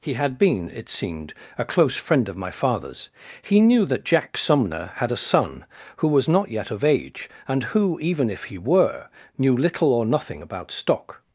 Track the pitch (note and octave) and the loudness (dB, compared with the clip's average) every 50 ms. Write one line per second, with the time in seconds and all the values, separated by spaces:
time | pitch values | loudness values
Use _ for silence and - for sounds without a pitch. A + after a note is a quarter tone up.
0 | - D#3 B2+ B2 D3 C#3 C3 - G3+ F#3 C3 F#2 E2+ - - - - - - - | -4 -4 -2 -2 -2 -2 2 2 2 4 4 2 -2 -6 -8 -10 -10 -8 -6 -6
1 | A2+ F#2 E2 D#2 D#2 D#2 - - - - - - A#2+ - - F3+ D#3+ B2+ - - | -4 -4 -4 -6 -8 -10 -14 -18 -20 -14 -6 -6 -6 0 2 2 2 2 0 -6
2 | - - D#3+ C#3 A2+ G2 F2 F#2 F#2 F#2 - - - C3 A#2 F#2 C#2 C#2 - - | 0 2 2 2 2 0 -4 -6 -8 -8 -4 -2 0 0 0 0 -4 -10 -12 -12
3 | - - _ - - - - - _ - G3+ G#3 A3 A3+ B3 A#3+ G3 C3 C3 G#2 | -16 -18 _ -20 -20 -20 -20 -20 _ 2 4 6 6 6 6 4 2 2 0 -2
4 | - - E3+ D#3 - - - - - - D3+ C#3+ A2+ F2+ D#2+ D#2+ F2 G2+ - - | 2 2 2 2 2 -2 -8 -6 2 4 4 4 4 0 -2 -6 -8 -10 -4 -4
5 | B2 A#2+ A#2+ - - - - D#3+ A2+ D#2 C2+ C2 - _ - - - - - - | -2 -2 -2 -4 0 2 2 2 2 0 -6 -12 -16 _ -20 -20 -20 -20 -6 -2
6 | - D#3 D3 C#3 B2 D3+ E3 F#3+ G3+ - A2+ G#2+ F#2+ - A#2 G2+ B2+ D3+ D3 - | 0 2 2 2 4 4 2 2 2 0 -6 -6 -4 -6 -4 0 2 2 2 2
7 | - - - - - - - - - - C3+ C3+ B2+ - - G#3+ G#3 F#3+ D#3+ - | -2 -8 -14 -16 -16 -16 -18 -16 -6 -4 -2 -2 -2 0 0 0 2 2 -2 -2
8 | D3+ E3+ F3+ D3 C3 A2 F#2+ - - - G2+ F#2 F#2 B2 E3+ F#3+ D#3+ - - B1 | -2 -2 0 0 0 -2 -2 -6 -8 -12 -12 -8 -2 2 2 4 2 2 0 -8
9 | - - _ - - _ _ - C3+ C3+ B2+ A#2+ C#3+ E3+ - - E3+ C#3+ B2 A#2 | -14 -16 _ -20 -20 _ _ 0 2 2 2 2 2 0 0 2 2 2 4 2
10 | A2+ A2 C#3 - - - - D2+ - - G2+ F2+ F2 - - - - - C3+ - | 2 0 0 -2 -2 -6 -12 -12 -10 -10 -10 -10 -10 -10 -12 -4 0 0 0 0
11 | - - - - _ _ | -2 -16 -20 -20 _ _